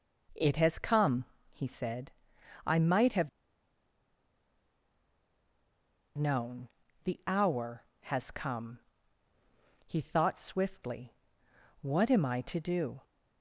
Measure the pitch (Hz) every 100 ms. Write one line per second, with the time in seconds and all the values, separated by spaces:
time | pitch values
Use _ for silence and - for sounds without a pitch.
0 | _ _ _ - 151 147 165 - - 220
1 | 180 123 127 _ _ - 135 - 117 120
2 | 139 _ _ _ - - - 165 165 185
3 | 247 202 156 _ _ _ _ _ _ _
4 | _ _ _ _ _ _ _ _ _ _
5 | _ _ _ _ _ _ _ _ _ _
6 | _ 143 147 131 120 123 127 _ _ _
7 | - - - 190 202 123 117 117 _ _
8 | - 131 - - 135 120 113 120 _ _
9 | _ _ _ _ _ _ _ _ _ 160
10 | - 165 165 - - 190 190 - - 117
11 | 123 _ _ _ _ _ - _ 139 151
12 | 233 247 131 123 - 170 165 180 139 131
13 | _ _ _ _